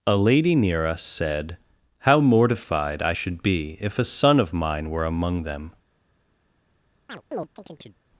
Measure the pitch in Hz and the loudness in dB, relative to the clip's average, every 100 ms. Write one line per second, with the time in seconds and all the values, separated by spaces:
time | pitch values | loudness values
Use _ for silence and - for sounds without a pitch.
0 | - 101 104 139 165 156 98 82 80 80 | 2 2 4 4 4 2 2 0 -2 -4
1 | - - 80 76 78 85 _ _ _ _ | -6 -4 -4 -4 -8 -14 _ _ _ _
2 | - 151 143 113 117 120 - 80 73 76 | 2 4 6 6 4 0 -4 -4 -4 -4
3 | 80 - - 85 101 90 76 80 104 - | -4 -4 -6 -4 -2 -2 -4 -8 -6 -4
4 | 117 - 143 143 87 85 78 78 78 80 | -4 2 4 4 2 -2 -4 -4 -4 -4
5 | 80 82 87 90 78 71 76 _ _ _ | -2 -2 -2 -2 -6 -10 -12 _ _ _
6 | _ _ _ _ _ _ _ _ _ _ | _ _ _ _ _ _ _ _ _ _
7 | - 214 _ 254 156 - 196 160 - _ | -20 -20 _ -10 -10 -16 -20 -20 -20 _
8 | _ | _